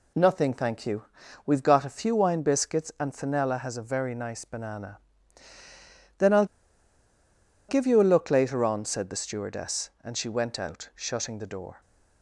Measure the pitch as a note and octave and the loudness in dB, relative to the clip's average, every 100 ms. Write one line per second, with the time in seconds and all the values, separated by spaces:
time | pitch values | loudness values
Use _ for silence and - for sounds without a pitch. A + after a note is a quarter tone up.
0 | _ D#3+ F3+ F3+ C#3+ B2 A#2+ A2 A#2+ G#2+ | _ 2 2 4 -2 0 -4 -4 -4 -6
1 | - _ - - - C#3+ D3+ C#3 C3+ - | -8 _ -20 -12 0 2 6 4 4 -6
2 | A3+ A3+ F#3 E3+ D3 C#3 - D#3+ - - | -2 2 2 2 0 0 0 -4 -6 -8
3 | C#3+ - C#3 C#3+ C3+ B2+ C3 A#2+ A2+ C3 | -8 -6 -4 -2 -2 -4 -6 -10 -6 -4
4 | C3 A#2+ A#2+ A2+ - A#2+ A2+ G#2+ G2+ G#2 | -4 -6 -8 -10 -12 -10 -8 -10 -12 -14
5 | _ _ _ _ - - - - - - | _ _ _ _ -20 -20 -20 -20 -20 -20
6 | _ _ G3 G#3 G3+ _ _ _ _ _ | _ _ 4 6 2 _ _ _ _ _
7 | _ _ _ _ _ _ _ C4+ B3+ A#3 | _ _ _ _ _ _ _ 0 4 6
8 | G3 F3 - C#3 C3 C3 A2+ G#2+ G#2+ - | 8 6 6 2 4 2 0 0 -4 -6
9 | F#2+ G2 - G#2+ G2+ G2 F2+ - - _ | -6 -8 -8 -8 -8 -8 -8 -8 -8 _
10 | A2+ A#2 A#2 A2+ A#2 A2+ F2+ - - - | -10 -8 -4 -4 -4 -4 -8 -10 -20 -12
11 | - A#2 - G#2+ G2+ G2 F2+ - _ _ | -8 -6 -6 -10 -10 -10 -12 -16 _ _
12 | _ _ | _ _